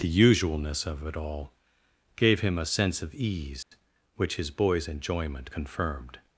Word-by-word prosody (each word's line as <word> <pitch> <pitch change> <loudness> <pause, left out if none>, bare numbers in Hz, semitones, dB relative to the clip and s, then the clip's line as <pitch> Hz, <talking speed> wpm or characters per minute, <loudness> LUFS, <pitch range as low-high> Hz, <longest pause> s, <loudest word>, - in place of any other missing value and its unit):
The 90 +2 +3
usualness 80 -10 +5
of 75 -1 -7
it 80 - -7
all 75 -2 -8 0.6
gave 110 -2 +5
him 95 -5 +1
a 80 - -3
sense 95 +2 +1
of 80 -1 -9
ease 85 - -6 0.4
which - - -1
his - - -3
boy's 90 -5 +1
enjoyment 75 -3 -5
confirmed. 75 -5 -6
80 Hz, 150 wpm, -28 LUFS, 75-90 Hz, 0.6 s, usualness